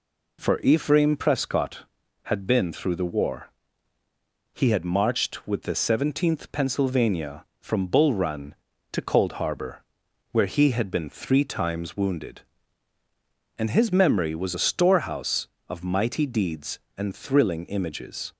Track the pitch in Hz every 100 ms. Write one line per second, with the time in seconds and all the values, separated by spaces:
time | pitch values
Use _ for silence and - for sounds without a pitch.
0 | _ _ _ _ - 92 131 151 - 151
1 | 147 151 - 127 - 82 73 - - _
2 | _ _ - 104 95 123 90 80 98 87
3 | 90 104 85 65 - _ _ _ _ _
4 | _ _ _ _ _ - 127 101 87 92
5 | 110 123 - - - 101 - 82 - 113
6 | 147 139 170 160 - - 135 - 131 127
7 | 117 87 73 73 - _ - 104 92 135
8 | 156 101 85 73 71 - _ _ _ -
9 | - 120 95 - 82 73 65 - _ _
10 | _ _ _ 113 98 - 147 117 101 90
11 | 78 - - 135 139 - 85 82 85 -
12 | 98 87 67 60 _ _ _ _ _ _
13 | _ _ _ _ _ - 110 139 233 185
14 | 175 101 80 80 92 85 - - 180 185
15 | - 73 - - - _ _ 85 90 92
16 | 117 - 143 113 90 78 - - _ -
17 | 101 - - 139 107 82 85 101 85 73
18 | 60 - -